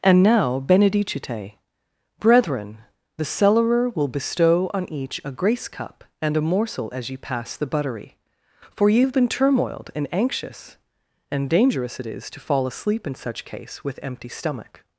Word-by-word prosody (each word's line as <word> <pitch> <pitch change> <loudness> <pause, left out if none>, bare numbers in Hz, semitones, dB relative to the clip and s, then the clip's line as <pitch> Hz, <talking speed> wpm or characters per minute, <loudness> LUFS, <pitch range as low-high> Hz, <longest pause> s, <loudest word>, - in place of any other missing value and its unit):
And 185 -1 +8
now, 200 - +4
benedicite, 160 - +1 0.6
brethren! 145 - +3 0.4
The 155 - -2
cellarer 230 +7 +3
will 150 -3 +1
bestow 170 +6 +2
on 190 -3 -3
each 135 -3 -6
a 140 - -6
grace 205 - 0
cup - - -11 0.2
and 155 -2 -1
a 155 - +2
morsel 180 - -1
as 130 0 -6
ye 130 - -7
pass 120 -3 -6
the 150 - -4
buttery, 135 -7 -4 0.6
for 205 - +4
ye 225 +4 +5
have 260 +1 +3
been 255 -2 +3
turmoiled 270 0 +1
and 145 -2 -3
anxious, 230 +9 -3 0.5
and 140 -1 -2
dangerous 170 - +2
it 125 - -6
is 110 - -8
to - - -13
fall 135 -3 0
asleep 210 - -3
in 140 - -4
such 120 -2 -8
case - - -12
with 140 -2 -6
empty 125 -3 -9
stomach." 145 -8 -7
155 Hz, 165 wpm, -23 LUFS, 130-210 Hz, 0.6 s, And